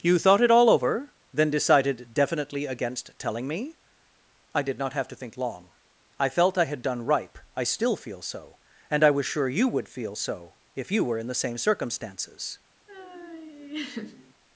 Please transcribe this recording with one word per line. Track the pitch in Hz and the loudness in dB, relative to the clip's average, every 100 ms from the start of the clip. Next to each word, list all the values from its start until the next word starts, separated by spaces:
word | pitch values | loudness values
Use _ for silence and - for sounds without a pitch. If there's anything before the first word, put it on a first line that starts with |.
"You | 170 180 | 4 4
thought | 190 202 | 6 6
it | 240 | 6
all | 233 240 | 8 8
over, | 156 127 202 285 _ _ | 6 4 -2 -6 _ _
then | 127 156 | 0 0
decided | 147 - 143 135 123 120 | 2 4 4 4 -4 -4
definitely | 113 143 160 143 143 | 0 0 0 -6 -6
against | 139 127 123 123 - _ | -6 -4 -4 -6 -12 _
telling | 123 110 131 | -6 -4 -4
me?" | 170 285 - _ _ _ _ _ _ _ | -6 -8 -12 _ _ _ _ _ _ _
"I | 151 | -4
did | 135 117 | -2 -4
not | 135 | -4
have | 135 127 | -4 -6
to | |
think | 120 123 127 | -8 -12 -6
long. | 123 92 90 _ _ _ _ _ | -6 -6 -16 _ _ _ _ _
I | 139 | 0
felt | 170 180 185 | 4 2 4
I | |
had | 147 139 | -2 -2
done | 131 123 | -4 -4
ripe | 117 143 92 - - | 0 0 0 -18 -10
I | - | -4
still | 123 - 240 | -4 -2 -2
feel | 190 - 92 | -2 -6 -10
so | - 95 76 _ _ _ _ | -10 -12 -14 _ _ _ _
and | 147 | 4
I | 151 | 4
was | 143 131 | 4 0
sure | 156 131 | -2 -2
you | 143 254 | 0 0
would | 143 110 | 0 -4
feel | - 107 | -8 -8
so, | 104 - 95 87 _ _ | -6 -6 -6 -10 _ _
if | - 120 | -10 -2
you | 214 | 0
were | 135 113 | 0 -2
in | 113 | -4
the | 123 | -4
same | 131 117 | -4 -2
circumstances." | - 208 123 - 104 95 - 78 - - _ _ _ 392 370 359 349 330 311 294 285 302 269 226 208 - - _ _ | 0 0 -2 -6 -8 -10 -10 -10 -12 -12 _ _ _ -18 -16 -16 -16 -16 -16 -18 -10 -8 -8 -10 -12 -16 -20 _ _